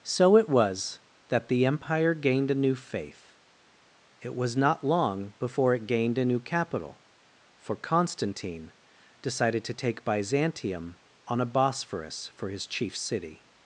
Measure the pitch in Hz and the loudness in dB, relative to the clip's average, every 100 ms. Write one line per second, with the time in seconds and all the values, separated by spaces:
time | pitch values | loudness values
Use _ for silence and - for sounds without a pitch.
0 | - - 185 214 214 131 104 95 - - | -6 4 8 8 6 4 4 0 -8 -12
1 | _ _ _ 120 117 123 127 151 - 160 | _ _ _ -2 2 2 2 0 -2 0
2 | 165 165 139 135 139 139 135 127 - 98 | 2 2 2 2 2 2 2 0 -4 -8
3 | 73 - - _ _ _ _ _ _ _ | -8 -16 -20 _ _ _ _ _ _ _
4 | _ _ 123 127 123 123 139 165 139 170 | _ _ -10 -2 -2 2 2 2 0 2
5 | 131 98 101 - 127 - 127 123 110 117 | 2 -2 -8 -6 -4 2 4 2 0 0
6 | 117 120 123 123 123 170 170 110 73 - | 2 2 0 0 0 -4 -2 -6 -8 -14
7 | _ _ _ _ _ _ - 104 - 165 | _ _ _ _ _ _ -8 -8 0 0
8 | 175 - 107 98 95 82 80 _ _ _ | 0 -2 -6 -4 -10 -10 -14 _ _ _
9 | - _ 131 - 120 113 - 117 127 113 | -20 _ -8 0 0 0 -4 -4 -4 -4
10 | - 107 101 139 160 - 107 90 85 87 | -2 -2 0 0 0 -2 -6 -6 -10 -14
11 | _ _ - 120 123 131 135 123 - 90 | _ _ -6 -4 0 2 0 -2 -8 -10
12 | 78 - - - 101 98 - - 101 - | -8 -12 -14 -10 -8 -8 -8 -6 -6 -6
13 | - 110 82 78 _ _ | -6 -6 -6 -16 _ _